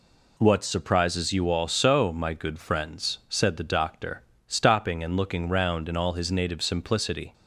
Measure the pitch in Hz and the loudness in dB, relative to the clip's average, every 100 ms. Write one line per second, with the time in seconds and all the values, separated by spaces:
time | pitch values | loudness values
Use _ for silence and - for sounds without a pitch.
0 | _ _ _ _ 107 98 - 95 - 92 | _ _ _ _ 6 6 0 -4 2 2
1 | 87 87 82 95 87 85 82 - 131 143 | 2 0 -2 0 0 0 0 2 4 4
2 | 101 82 82 80 80 78 - 82 78 80 | 2 0 -4 -4 -6 -8 -4 -4 -4 -6
3 | - - _ - 104 80 80 85 78 - | -6 -6 _ -2 0 -2 -2 -2 -2 -6
4 | - - _ _ _ - 131 107 104 82 | -10 -10 _ _ _ 2 4 4 0 -4
5 | 82 90 95 90 85 95 90 82 80 85 | -2 -2 0 -2 0 0 0 -2 -2 0
6 | 87 87 87 92 90 85 - 90 - 110 | 0 -2 -2 0 0 -2 -2 -4 0 -2
7 | - 82 73 _ | -2 -6 -8 _